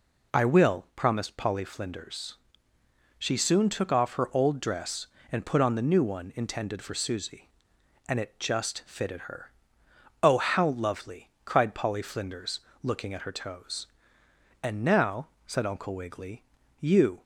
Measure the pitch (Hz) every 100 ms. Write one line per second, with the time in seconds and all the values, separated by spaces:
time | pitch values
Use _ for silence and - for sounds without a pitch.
0 | _ _ _ - 120 170 143 90 - -
1 | 127 110 - - 113 98 95 - 98 82
2 | - - - - _ _ _ _ _ _
3 | _ _ - 127 - 180 214 - 185 127
4 | 120 - 127 131 135 143 120 90 - -
5 | - _ - 120 - 147 127 110 131 185
6 | 113 92 90 - 117 - 104 98 - -
7 | - 113 - - _ _ _ _ _ _
8 | - 123 104 _ - 113 - - - -
9 | 98 90 - - - _ _ _ _ _
10 | - _ 156 127 - - 170 123 110 98
11 | - 90 - _ - 135 113 - 113 104
12 | - 110 95 90 - - _ _ 127 107
13 | 101 95 - - 98 90 - - - _
14 | _ _ _ _ _ _ 127 107 131 208
15 | 113 104 147 _ - - 104 98 - 95
16 | 90 - 92 110 _ _ _ _ 147 196
17 | 123 87